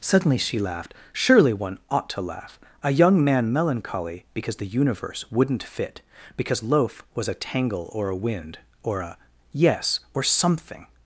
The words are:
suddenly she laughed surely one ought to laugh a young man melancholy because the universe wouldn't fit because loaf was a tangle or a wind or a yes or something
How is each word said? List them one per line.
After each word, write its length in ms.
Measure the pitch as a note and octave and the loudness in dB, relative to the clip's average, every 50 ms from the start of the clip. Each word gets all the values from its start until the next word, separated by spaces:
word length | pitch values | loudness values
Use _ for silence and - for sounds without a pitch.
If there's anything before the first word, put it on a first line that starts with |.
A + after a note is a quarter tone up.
suddenly 380 | - - - F#3+ F#3 D#3+ C3 A#2 | 0 4 2 4 4 4 2 2
she 200 | - - - A2 | 0 -4 -2 -2
laughed 340 | G2+ F#2 F2 E2+ E2+ - - - - - - | -2 -4 -4 -8 -10 -12 -16 -20 -20 -14 -8
surely 400 | - - - C4 A#3 D#3+ B2+ A2 | -4 4 6 8 8 8 6 4
one 240 | G2 G2+ F#2 F#2+ - _ _ | 0 -4 -6 -6 -10 _ _
ought 200 | C3+ C#3 - - | -2 -2 -2 -2
to 120 | - G2+ | -8 -6
laugh 380 | F#2 F2 E2 F2+ - - - _ - - - _ - | -6 -6 -8 -10 -14 -18 -20 _ -20 -20 -18 _ -2
a 80 | D3 | 0
young 320 | C#3 C#3 E3+ F3+ G3 F3+ C#3+ | 4 6 6 6 6 6 4
man 300 | C#3+ C3+ B2+ A#2 A2 A#2+ | 4 4 2 2 0 0
melancholy 720 | D3 E3+ E3 C3 A2+ - - - F#2+ E2+ E2+ E2+ F2+ _ _ _ | 0 0 0 -2 -4 -6 -6 -6 -6 -6 -6 -8 -12 _ _ _
because 220 | A2 - - A2 | -6 -6 -6 -6
the 100 | - G#2 | -6 -8
universe 600 | F#2+ G2+ B2 C#3+ C#3 G#2+ - - F2 - - - _ | -4 0 0 2 2 0 -2 -8 -10 -10 -12 -12 _
wouldn't 300 | A2 A2+ C3+ C3+ C3+ - | 2 2 2 2 0 -6
fit 400 | - - - - G#2 - _ - _ _ _ - - - - | -6 -10 -6 -6 -6 -6 _ -18 _ _ _ -20 -20 -12 -8
because 280 | - C3 - B2+ - A2+ | -8 -4 -4 -4 -4 0
loaf 400 | A2+ C#3+ D3+ B2+ G#2+ - - - _ _ | 0 2 2 2 0 -4 -14 -20 _ _
was 160 | B2 G#2+ A2 | -6 -4 -4
a 60 | F#2+ | -6
tangle 540 | - - - - C3 B2+ B2 G#2 F2 E2+ - - | -6 -8 -4 -2 -2 -2 0 -2 -4 -6 -6 -6
or 160 | A2 G#2 G2 | -4 -4 -2
a 60 | F#2+ | -4
wind 420 | F#2 G2+ A#2 A2 F2+ D2+ D#2 - - - _ _ _ | -2 -4 -4 -4 -4 -8 -12 -16 -16 -20 _ _ _
or 200 | - A#2 G#2 F#2+ | -6 -4 -4 -4
a 160 | F2 E2 - _ - _ _ _ _ _ - | -6 -8 -12 _ -20 _ _ _ _ _ 0
yes 460 | C3+ E3 D#3 A2 - - - - - _ _ - | 2 2 2 2 0 -4 -6 -6 -6 _ _ -6
or 100 | C#3 C3 | -4 -2
something 640 | - - - - F3 E3+ D#3 - - - D2+ - _ _ _ _ | 0 0 2 2 2 0 0 -4 -14 -18 -18 -18 _ _ _ _